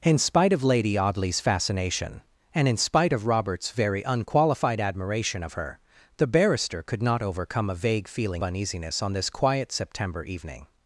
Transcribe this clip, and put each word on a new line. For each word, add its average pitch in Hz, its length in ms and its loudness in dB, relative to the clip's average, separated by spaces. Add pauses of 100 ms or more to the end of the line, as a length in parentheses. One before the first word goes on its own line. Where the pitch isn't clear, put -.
In 160 140 6
spite 175 340 4
of 151 120 2
Lady 113 340 2
Audley's 95 420 0
fascination, 92 800 -2 (340)
and 143 120 4
in 123 80 4
spite 160 380 2
of 110 140 -2
Robert's 104 420 0
very 101 320 0
unqualified 131 800 2
admiration 98 640 -2
of 82 100 -8
her, 78 260 -8 (380)
the 156 80 4
barrister 143 560 2
could 110 220 -4
not 117 180 0
overcome 98 480 -2
a 92 60 -4
vague 110 320 0
feeling 95 360 -4
uneasiness 90 580 -4
on 101 120 -2
this 95 160 -2
quiet 135 420 0
September 87 540 -6
evening. 78 420 -10 (180)